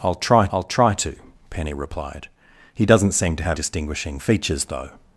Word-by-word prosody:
"I'll 90 -1 0
try 115 +3 +4
I'll 95 -1 -1
try 115 +2 +3
to," - - -4 0.3
Penny 75 -2 -7
replied. 70 -1 -10 0.4
"He 110 - 0
doesn't 100 -2 +6
seem 90 -3 +1
to 80 - -7
have 80 -2 -2
distinguishing 75 -2 -5
features - - 0
though." - - -9
90 Hz, 175 wpm, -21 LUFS, 75-100 Hz, 0.4 s, doesn't